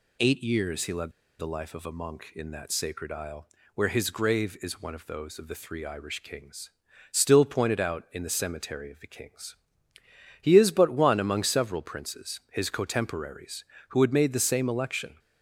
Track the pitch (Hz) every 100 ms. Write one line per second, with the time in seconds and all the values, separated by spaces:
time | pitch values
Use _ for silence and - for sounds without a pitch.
0 | _ _ 120 135 117 117 92 78 - 85
1 | 82 _ _ _ 80 78 80 82 82 82
2 | 85 78 - - 78 76 - - 78 -
3 | 78 78 76 73 - _ _ - 101 117
4 | 101 - 110 113 107 - 90 - 85 80
5 | - 78 78 - 80 80 - 82 76 73
6 | 73 - - 69 71 - - _ _ -
7 | - - - 139 139 - 117 101 90 82
8 | - - 85 - 92 82 - 73 71 71
9 | - - - - - - _ _ _ -
10 | _ - - - 147 185 214 165 170 127
11 | 151 104 101 101 104 135 113 87 - 76
12 | 73 - - - _ - 95 - 98 123
13 | 113 82 73 67 - - - - - 127
14 | 127 143 147 123 - 127 127 120 131 -
15 | - - _ _